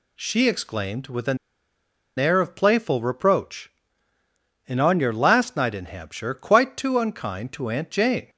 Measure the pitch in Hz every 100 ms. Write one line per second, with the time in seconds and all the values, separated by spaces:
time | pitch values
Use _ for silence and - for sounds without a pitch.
0 | _ - - 220 254 208 - 110 98 113
1 | 135 120 120 131 _ _ _ _ _ _
2 | _ - 143 185 180 - 202 233 226 127
3 | 120 123 190 170 - - - _ _ _
4 | _ _ _ _ _ _ - 127 151 180
5 | 127 110 147 240 233 - 123 101 92 104
6 | 80 - 110 135 - 214 262 - 269 254
7 | 226 208 107 92 123 - 120 120 160 -
8 | 240 226 -